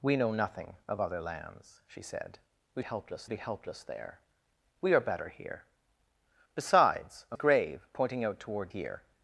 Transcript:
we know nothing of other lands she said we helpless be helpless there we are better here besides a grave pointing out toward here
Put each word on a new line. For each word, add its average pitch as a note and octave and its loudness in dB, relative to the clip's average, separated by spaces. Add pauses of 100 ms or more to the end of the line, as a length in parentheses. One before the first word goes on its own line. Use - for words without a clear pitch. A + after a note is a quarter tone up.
we C#3 4
know A#2+ 4
nothing G#2 -2 (100)
of G2+ -4
other F2 -2
lands - -12
she - -16
said - -10 (340)
we C3 -6
helpless - -8
be G#2+ -4
helpless - -8
there A1 -12 (640)
we F#3 4
are C#3 8
better E2+ -2
here - -12 (920)
besides C#3+ 4
a A#2 -10
grave G#2+ 2
pointing B2+ -2
out G#2+ -2
toward G2+ -6
here C#2 -8 (200)